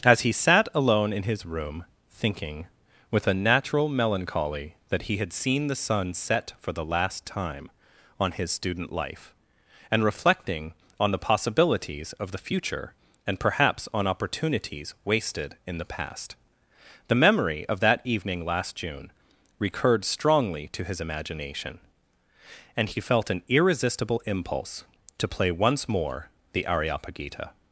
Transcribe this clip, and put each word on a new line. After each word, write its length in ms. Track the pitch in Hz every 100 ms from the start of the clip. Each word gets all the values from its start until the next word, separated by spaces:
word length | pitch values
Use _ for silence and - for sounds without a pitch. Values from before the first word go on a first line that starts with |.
As 180 | 123 117
he 100 | 120
sat 360 | 110 - 180 -
alone 400 | 151 135 107 107
in 100 | 101
his 220 | 98 107
room, 400 | 87 82 76 78 - _ _
thinking 560 | - 110 98 76 90 92 _ _ _ _
with 160 | 107 -
a 80 |
natural 520 | 95 104 127 - 147 151
melancholy 880 | 135 113 98 90 85 76 73 71 - _
that 140 | 98
he 140 | - 101
had 140 | 95
seen 360 | - 135 135 147
the 80 |
sun 400 | 135 - 107 90
set 380 | 87 - 113 - -
for 140 | -
the 140 | 82 80
last 400 | 85 95 - -
time 440 | 104 87 69 - _ _ _ _ _
on 140 | 95
his 180 | 87 87
student 440 | - 95 85 85
life, 400 | 85 71 80 - _ _ _ _ - -
and 140 | 110 107
reflecting 680 | - 170 185 - 80 78 - _ _
on 100 | 101
the 60 | 95
possibilities 960 | - 107 - 110 170 107 - 73 -
of 180 | - 95
the 60 | -
future 560 | - - - 69 - _ _ _ -
and 140 | 95
perhaps 480 | 107 - 139 - -
on 140 | 110 98
opportunities 840 | 92 98 - 160 127 - 73 71 -
wasted 540 | 98 110 - - 71 - -
in 100 | 85
the 60 | -
past, 500 | - 73 - - - _ _ _ _ - - _
the 80 | 120
memory 500 | 170 220 92 76 -
of 140 | 98
that 200 | 107 117
evening 420 | 127 110 98 90 85
last 300 | 85 - -
June 360 | 85 71 - _ _ _ _ _
recurred 460 | 101 - 131 113
strongly 640 | - - 151 156 113 78 76
to 160 | -
his 160 | 92 87
imagination, 800 | 80 78 78 78 71 73 69 67 _ _ _ _ _ _ - - - -
and 140 | 110
he 100 | -
felt 320 | - 120 -
an 100 | 90 -
irresistible 720 | 131 185 156 123 - 107 117 -
impulse 560 | 98 87 69 - - - _ - -
to 100 | 98
play 220 | - 92
once 380 | 85 110 143 -
more 420 | 101 73 64 - _ _
the 160 | 90 80
"Areopagita." 840 | 82 78 71 - - 71 - - _ _